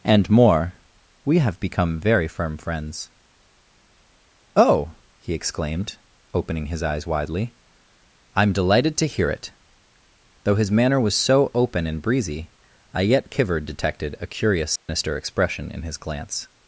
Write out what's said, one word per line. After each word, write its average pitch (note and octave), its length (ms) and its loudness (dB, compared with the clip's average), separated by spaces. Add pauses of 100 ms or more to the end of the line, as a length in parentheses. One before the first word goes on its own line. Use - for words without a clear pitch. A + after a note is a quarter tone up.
"And G#2+ 280 4
more, F#2 420 6 (520)
we D3+ 120 2
have A#2+ 220 0
become E2+ 400 -2
very F#2+ 280 2
firm D#2+ 300 -6
friends." D#2 540 -8 (1400)
"Oh!" G2 400 4 (240)
he - 140 -4
exclaimed, D#2+ 640 -4 (360)
opening D#2+ 340 -2
his D#2 140 -6
eyes D#2 260 -4
widely. D#2+ 480 -4 (800)
"I'm G2+ 180 4
delighted G#2 460 2
to D#3 120 0
hear E2 180 0
it." - 220 -6 (920)
Though G#2 100 4
his G2+ 160 0
manner B2+ 300 4
was G#2+ 140 0
so C3+ 380 2
open A#2+ 320 0
and D#2 160 -4
breezy, F2+ 520 -4 (400)
I F2+ 80 -2
yet A2+ 300 2
kivered F2 340 0
detected D2 560 -6
a E2+ 60 -10
curious F#2 440 -2
sinister - 460 -6
expression D#2+ 520 -4
in D2 140 -12
his D#2+ 140 -10
glance. - 500 -10 (220)